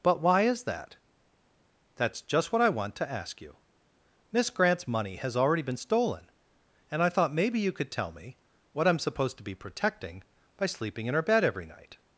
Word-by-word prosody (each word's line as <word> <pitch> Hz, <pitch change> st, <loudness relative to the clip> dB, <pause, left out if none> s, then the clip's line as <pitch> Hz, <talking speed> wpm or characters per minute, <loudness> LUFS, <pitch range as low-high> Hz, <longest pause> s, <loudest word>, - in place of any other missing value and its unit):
"But 180 Hz, -2 st, +4 dB
why 180 Hz, +3 st, +6 dB
is 240 Hz, +2 st, +2 dB
that?" -, -, -7 dB, 1.0 s
"That's -, -, -2 dB
just -, -, 0 dB
what 230 Hz, 0 st, +3 dB
I 235 Hz, -, +7 dB
want -, -, -4 dB
to -, -, -3 dB
ask -, -, -8 dB
you! -, -, -18 dB, 0.7 s
Miss 240 Hz, +1 st, +2 dB
Grant's 180 Hz, -, +3 dB
money 110 Hz, -6 st, -3 dB
has 130 Hz, -2 st, -5 dB
already 155 Hz, +6 st, +3 dB
been 130 Hz, -2 st, -4 dB
stolen, 230 Hz, -, -1 dB, 0.6 s
and 155 Hz, +3 st, 0 dB
I 175 Hz, -, +6 dB
thought 170 Hz, -4 st, +2 dB
maybe 220 Hz, +9 st, +1 dB
you 195 Hz, -3 st, +1 dB
could 145 Hz, -6 st, -6 dB
tell 115 Hz, -9 st, -4 dB
me 120 Hz, +10 st, -17 dB, 0.3 s
what 155 Hz, +4 st, 0 dB
I'm 175 Hz, -3 st, +5 dB
supposed 135 Hz, -2 st, -2 dB
to -, -, -18 dB
be 100 Hz, -3 st, -9 dB
protecting 90 Hz, 0 st, -5 dB, 0.3 s
by 195 Hz, -, -1 dB
sleeping 115 Hz, -, -5 dB
in 125 Hz, -, -1 dB
her 160 Hz, -, +3 dB
bed 220 Hz, +4 st, +5 dB
every 95 Hz, -3 st, 0 dB
night." 80 Hz, -, -20 dB
160 Hz, 195 wpm, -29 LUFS, 125-190 Hz, 1.0 s, I